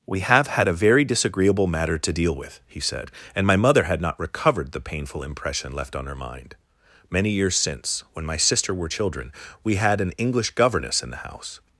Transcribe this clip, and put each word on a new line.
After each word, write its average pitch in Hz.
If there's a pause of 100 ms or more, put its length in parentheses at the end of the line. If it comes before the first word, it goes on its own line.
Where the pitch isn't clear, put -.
We 95
have 127
had -
a -
very 110
disagreeable 98
matter 80
to 87
deal 82
with," 69
he -
said; - (240)
"and 98
my 98
mother 113
had 80
not 82
recovered 82
the 71
painful 73
impression 71
left 69
on 67
her 69
mind. 62 (540)
Many 101
years 98
since, -
when 80
my 80
sister -
were 87
children, 78 (320)
we 107
had 104
an 92
English 120
governess 101
in 60
the 60
house. - (200)